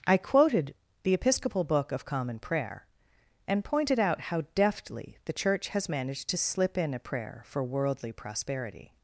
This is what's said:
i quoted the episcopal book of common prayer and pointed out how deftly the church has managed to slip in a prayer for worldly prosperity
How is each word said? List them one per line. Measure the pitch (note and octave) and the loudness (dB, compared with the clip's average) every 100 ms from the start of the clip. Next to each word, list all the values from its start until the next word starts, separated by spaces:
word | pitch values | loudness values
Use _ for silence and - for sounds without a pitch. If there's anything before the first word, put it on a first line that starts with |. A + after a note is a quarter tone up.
| - | 4
i | F#3 | 2
quoted | - C4+ D#4 A3+ C#3 - _ _ | 6 6 8 6 0 -10 _ _
the | F#3+ | 0
episcopal | F#3 B3 - A#3+ F#3+ | 4 4 2 0 -2
book | D3+ D3+ C#3 | 2 2 0
of | C3+ | -6
common | - C#3 B2 A2+ | -4 -4 -4 -6
prayer | - E3 G#2+ F#2+ _ _ _ _ _ _ - | -4 -4 -2 -10 _ _ _ _ _ _ -2
and | G3+ | -2
pointed | - D4 D4+ B3 | 0 -2 2 2
out | G3 - | 2 0
how | - E3+ D3 | -2 -4 -2
deftly | - G#3 - - A#2 - - | 2 2 2 -10 -12 -12 -12
the | - | -8
church | - G3 G3 - | -2 0 0 -2
has | G3+ - | -4 -4
managed | C#3+ C3 C#3 - | -4 -4 -6 -6
to | F3 | -4
slip | - - F#3 - | -2 0 0 0
in | D#3 | -2
a | B2+ | -4
prayer | - C3 G#2+ A#2 | -4 -6 -6 -12
for | - C#3+ | -8 -4
worldly | B2+ C3+ C#3 C3+ A2+ | -2 0 0 -2 -6
prosperity | - G#2 G#2 - C3+ A#2 - - _ | -8 -10 -8 -6 -6 -6 -10 -20 _